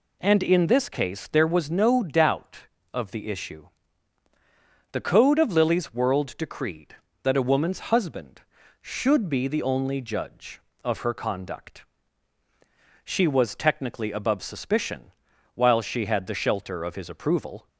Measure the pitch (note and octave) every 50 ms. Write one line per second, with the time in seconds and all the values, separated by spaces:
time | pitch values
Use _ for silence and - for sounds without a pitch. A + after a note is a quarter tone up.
0 | _ _ _ _ - G3 G#3 G3 - - F3+ F3+ E3+ D#3+ A3+ C#4 - - - -
1 | G#2 F2+ G2 - - - - D3+ D#3+ D#3+ E3+ F3+ D3 C#3+ E3 F#3 G#3 A#3 B3+ B3+
2 | A3 D#3 - E3 D#3+ C3+ F#2+ D#2+ - _ - - - _ _ _ _ _ - B2+
3 | A2+ G2+ - A2 - A2 G2+ F#2+ - - E2 D#2 D#2 F#2 _ _ _ _ _ _
4 | _ _ _ _ _ _ _ _ _ _ _ _ _ _ _ _ _ _ - B2+
5 | - - D#3+ G#3 B3 C#4 D4 C#4 D#4+ A#3+ F3+ D#3+ D#3+ D#3+ E3+ F3+ - - - A#2+
6 | B2 B2+ C3+ C#3+ D3 C#3 - - E3 - - - C3+ G#2 E2 D#2 D#2 _ - _
7 | _ _ _ _ _ C3+ C3 C#3 B2+ B2 C3+ C3+ D3+ F3+ F#3 - - - A3+ A#3+
8 | G#3 E3 - F#2+ D2+ C2 - - _ _ _ _ _ - _ _ _ - - -
9 | - C4 D4 C4+ G#3 E3 C#3+ B2+ C3 C3+ C#3+ D#3 G2 C3 C3 C3 C3+ C3+ C#3 C#3
10 | B2 - A2 F#2+ D#2 - _ _ - - - - _ _ _ _ - B2+ A#2 -
11 | - A#2+ A#2 - - A2+ G2 F#2 F#2 F2+ E2 - _ - _ - - _ _ _
12 | _ _ _ _ _ _ _ _ _ _ _ _ _ _ _ _ _ _ _ _
13 | _ - - - F#3 D#3 C3+ C3+ B2 A2 - - - D#3 - - C3+ A#2+ - -
14 | A2+ G#2+ F2+ G#2+ G2+ A2+ G#2+ F#2+ - - - - - _ G#3 A3+ - - E2+ C2+
15 | A#1 - _ _ _ _ _ _ _ _ _ - A#2+ B2 A#2 A2+ A2 - - B2
16 | G#2+ G2 A2 G2 F#2 G2+ G#2 - - B2+ A2 G2 - - F#2 E2+ E2 F2 E2+ G2
17 | E2+ E2+ D#2+ _ - D3 F3 E3+ - D2 D#2 G#2+ _ _ _